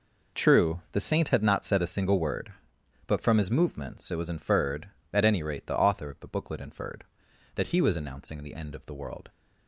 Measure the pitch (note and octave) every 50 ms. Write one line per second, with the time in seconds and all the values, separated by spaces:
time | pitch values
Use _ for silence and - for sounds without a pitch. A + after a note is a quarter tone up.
0 | _ _ _ _ _ _ _ - - D#3 C#3+ A2+ F2 D#2+ E2 F2 - _ - G#2
1 | - - D#3 D#3+ D#3+ - - - G#2 G#2+ G2+ - - - G#2 F#2 E2+ E2 - G2+
2 | F#2+ F#2 G2+ F#2 E2 D2+ A#1+ - - - G2 - _ _ _ _ _ _ _ _
3 | - - G#2 - - A#2+ A2 G#2+ G2 F2+ A2+ D3+ F3 D#3+ - - C#2 B1+ - -
4 | - - F2+ E2 E2+ E2 E2+ D#2 - - G#2 F#2 D2+ C#2 C#2+ D2+ F2 G2+ _ _
5 | _ _ - G#2 G2 A2 G#2+ F2+ D2+ D2+ D2 C#2 _ - C#2+ - F2+ G2+ G2+ -
6 | D#2 D2 C#2+ _ - D2+ - G2+ - - D#2 D2 C#2+ C#2+ - - - G1+ - -
7 | - _ _ _ _ _ _ _ _ _ _ - F#2+ - - F3+ D#3+ A2+ E2+ E2
8 | D2+ C#2 C2 C#2+ - - D#2 D2+ C#2+ D2+ - D#2+ D#2+ D2 C2+ C#2+ _ - D2 C#2
9 | C#2 B1+ - - - - _ _ _ _ _ _ _